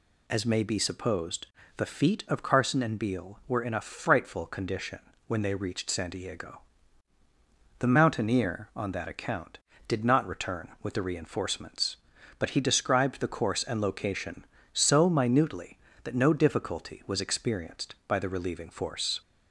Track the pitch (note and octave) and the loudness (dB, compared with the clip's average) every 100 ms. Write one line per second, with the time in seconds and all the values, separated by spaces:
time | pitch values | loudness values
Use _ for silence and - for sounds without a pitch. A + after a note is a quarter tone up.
0 | _ _ _ A#2 A2+ A2 G#2+ G#2 - F2+ | _ _ _ -2 2 2 2 0 -2 -2
1 | A#2+ G2 E2 - - _ - - G#2+ - | 0 0 -2 -8 -12 _ -20 -6 -6 2
2 | D3 G#3+ - C#3+ - C3+ B2 C#3 A#2 G#2+ | 2 2 -4 -4 4 2 4 -2 -2 -2
3 | G#2+ F#2 F2+ G#2 - B2 A#2 A2 - - | -4 -4 -8 -18 -4 -2 -2 -4 -6 -6
4 | E3+ C#3 - F#2 E2+ - F#2 F#2 - F2 | 4 4 4 -6 -6 -6 -4 -4 -6 -12
5 | - _ _ A#2 G2+ G2 F#2+ - - - | -18 _ _ -2 0 -2 -4 -6 -6 -4
6 | F2+ F#2 F2+ E2 - - - _ _ _ | -4 -6 -10 -12 -14 -16 -20 _ _ _
7 | _ _ _ _ _ _ _ _ B2 B2+ | _ _ _ _ _ _ _ _ 4 6
8 | D#3+ - G#2+ B2+ G2+ E2+ G#2+ - G#2 F2+ | 6 4 2 2 2 -4 -10 -6 -4 -4
9 | D#2+ - - G2 - - _ - - A2+ | -6 -8 -6 -6 -8 -20 _ -20 -4 0
10 | A2+ C3 F#2+ F2+ - F2 D2+ - G#2 G#2+ | 4 4 2 -6 -6 -6 -10 -10 -6 -4
11 | F#2 F2 D#2+ A2 F2+ - F2 - - - | -4 -6 -6 -6 -4 -6 -10 -6 -6 -6
12 | _ _ - - G#2+ C#3+ C3 - - B2+ | _ _ -20 -4 0 2 2 0 4 4
13 | C3+ - A#2+ - G#2+ F2+ - A2+ G2+ - | 4 0 -6 0 -2 0 -2 0 0 0
14 | G2+ F#2+ F#2+ F2 - _ _ - - D3 | -4 -4 -8 -12 -18 _ _ 0 4 6
15 | F3+ D#3 B2 B2+ D#3 F2 F2 - - - | 6 4 4 4 4 -2 -12 -20 -20 -14
16 | - A#2+ C#3 D#3 D3 - - E2+ - - | -6 4 4 6 4 4 -2 -8 -8 -14
17 | - G2 F#2+ - B2 G#2 E2 - - - | -4 -4 -2 -2 -2 -4 -6 -12 -14 -14
18 | - G2 F#2 F#2 F2+ E2 E2 - F2 - | -4 -2 -2 -4 -4 -6 -12 -6 -6 -4
19 | - - _ _ _ | -6 -6 _ _ _